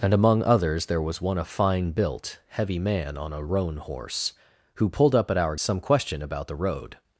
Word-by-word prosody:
And 100 +1 +3
among 110 +2 +6
others 90 -9 +3
there 85 -1 0
was 80 +2 -4
one 95 +1 -1
a 85 - -2
fine 90 -1 0
built, - - -3
heavy 95 -5 -3
man 90 -7 -2
on 75 +1 -7
a 75 0 -7
roan 85 -1 -2
horse, 75 - -4 0.4
who 105 - +1
pulled 145 +6 +4
up 120 -4 +4
at 95 - +1
our 80 -4 +1
some 100 -3 0
question 130 - +1
about 70 -1 -7
the - - -7
road. - - -4
90 Hz, 210 wpm, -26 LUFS, 80-105 Hz, 0.4 s, among